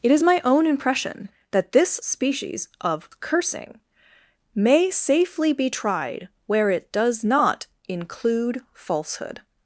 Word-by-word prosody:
It 240 - +4
is 305 +3 +5
my 355 0 +5
own 275 +6 +4
impression 265 -7 -1 0.2
that 190 -2 0
this 295 +9 +5
species 275 - -3
of - - -3
cursing 345 +3 -2 0.8
may 275 - +4
safely 315 -2 +3
be 265 -2 -1
tried 195 -5 -4 0.2
where 210 0 +2
it 180 - -3
does 225 +2 0
not 270 +7 +2 0.2
include 230 +7 -3
falsehood. 155 -3 -6
255 Hz, 125 wpm, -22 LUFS, 210-305 Hz, 0.8 s, is